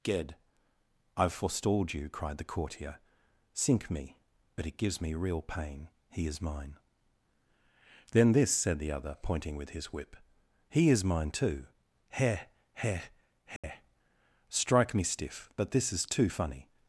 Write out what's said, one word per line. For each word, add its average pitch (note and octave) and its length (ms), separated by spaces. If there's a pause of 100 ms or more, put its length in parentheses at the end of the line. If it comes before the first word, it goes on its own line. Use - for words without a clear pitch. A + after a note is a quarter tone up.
'Ged, E2+ 320 (800)
I've F2+ 180
forestalled G2 600
you,' D2 160
cried D2 280
the D2+ 60
courtier. D2 560 (540)
'Sink - 380
me, C#2 280 (360)
but D#2 100
it D#2 120
gives G#2 220
me D#2+ 140
real E2 280
pain. D2+ 480 (200)
He E2+ 160
is D2+ 160
mine.' D2 360 (1300)
'Then A#2 200
this,' B2+ 220
said E2 260
the D2+ 120
other, C#2+ 300
pointing D#2 340
with C#2+ 140
his - 240
whip. D2 220 (540)
'He D#3+ 200
is A2+ 140
mine, E2 280
too. D2 360 (420)
Heh, A2+ 360 (280)
heh, G2 280 (440)
heh! - 280 (760)
Strike - 440
me G2+ 100
stiff, - 520
but G#2 160
this - 220
is F2+ 120
too A#2+ 240
funny! C#2 420 (180)